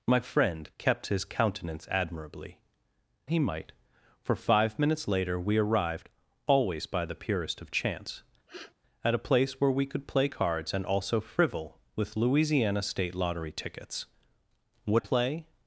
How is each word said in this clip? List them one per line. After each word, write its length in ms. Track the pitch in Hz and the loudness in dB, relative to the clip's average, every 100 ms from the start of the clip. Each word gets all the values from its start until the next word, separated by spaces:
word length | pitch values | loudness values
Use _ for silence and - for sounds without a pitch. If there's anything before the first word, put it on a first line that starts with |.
| - | 4
My 120 | 127 | 2
friend 500 | - 151 113 80 80 - | 2 2 2 0 -10 -2
kept 300 | - 120 - | 0 0 0
his 180 | 98 | -4
countenance 640 | - - 110 95 85 80 - | -2 0 0 0 -8 -8 -4
admirably, 720 | 95 85 82 76 80 87 - _ _ _ _ _ _ | -4 -2 -6 -10 -12 -14 -16 _ _ _ _ _ _
he 140 | - 165 | -4 0
might, 340 | 120 80 - _ _ _ _ _ | 0 -4 -10 _ _ _ _ _
for 140 | - | -2
five 420 | 110 - 107 110 - | 0 4 4 4 2
minutes 300 | 147 156 - | 0 0 0
later 320 | 95 90 90 | 0 2 0
we 180 | 90 107 | 2 2
arrived, 520 | 104 110 85 82 - _ _ _ - | 2 2 0 -4 -10 _ _ _ 2
always 380 | 139 110 78 | 2 2 -2
by 200 | - 90 | -4 -4
the 100 | 82 | -4
purest 460 | 82 - 95 80 - | -6 -2 -2 -2 -8
of 100 | 87 | -6
chance, 520 | - 110 82 - - _ _ _ - - _ _ _ | -4 -2 -4 -10 -14 _ _ _ -18 -18 _ _ _
at 120 | 117 | 0
a 100 | 113 | 0
place 340 | - 127 135 - | 4 4 4 2
where 120 | 139 | 2
we 160 | 135 135 | 2 -2
could 200 | 143 139 | -4 -2
play 220 | 135 139 | 0 0
cards 480 | - 90 80 80 | 0 0 0 -2
and 100 | 98 | -4
also 360 | 92 98 - 113 | 0 0 0 -2
frivol 580 | - - 160 85 80 - _ | 0 0 0 0 -8 -16 _
with 220 | - 104 107 | -4 -4 0
Louisiana 680 | 120 143 156 151 107 101 | 2 2 2 2 2 0
State 320 | - - 90 | -2 -4 -4
Lottery 380 | 90 87 85 80 | -2 -2 -2 -6
tickets. 540 | - 87 - - - - _ _ _ _ _ _ _ - | -8 -10 -12 -12 -12 -12 _ _ _ _ _ _ _ 0
Would 160 | 110 | 0
play? 520 | - 127 123 160 - _ | 2 0 0 -4 -10 _